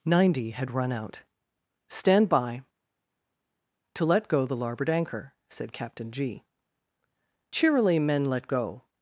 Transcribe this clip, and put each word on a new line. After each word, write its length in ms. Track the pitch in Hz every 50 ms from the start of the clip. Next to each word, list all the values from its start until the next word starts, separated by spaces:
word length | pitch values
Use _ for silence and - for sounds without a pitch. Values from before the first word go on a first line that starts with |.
| _
Ninety 460 | 160 170 175 190 190 160 131 113 113
had 220 | 110 127 135 131
run 200 | 120 131 127 127
out. 300 | 127 110 110 - - - _ _ _ _ _ _ _ _ _ _ _ _ _
"Stand 400 | _ - - - 190 185 202 220
by, 360 | 175 160 131 123 120 117 127 131 _ _ _ _ _ _ _ _ _ _ _ _ _ _ _ _ _ _ _ _ _ _ _ _ _
to 120 | _ - 170
let 220 | 156 170 214 214
go 180 | _ 160 139 131
the 120 | 127 135
larboard 320 | 120 123 117 120 - 139 160
anchor," 460 | 160 165 165 - - 107 117 135 _ _ _
said 240 | _ - - 117 113
Captain 400 | - - 120 117 _ - 113 113
G; 320 | 113 135 143 127 104 - _ _ _ _ _ _ _ _ _ _ _ _ _ _ _ _ _ _ _ _ _ _
"Cheerily, 480 | - - - 320 294 262 220 190 170 160
men 260 | 147 151 147 143 143
let 220 | 135 131 123 -
go!" 340 | - 139 127 117 90 95 123 _ _ _ _